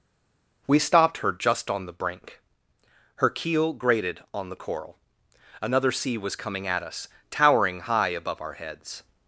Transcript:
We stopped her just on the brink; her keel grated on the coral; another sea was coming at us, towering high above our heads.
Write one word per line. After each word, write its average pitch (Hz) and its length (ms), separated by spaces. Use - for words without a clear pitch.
We 143 120
stopped 160 400
her 101 140
just - 380
on 98 140
the 87 80
brink; 87 480
her 127 120
keel 160 460
grated 110 580
on 98 160
the 92 80
coral; 80 420
another 127 320
sea 123 240
was 98 200
coming 98 300
at 90 160
us, - 280
towering 110 500
high 98 340
above 85 260
our 78 140
heads. 78 480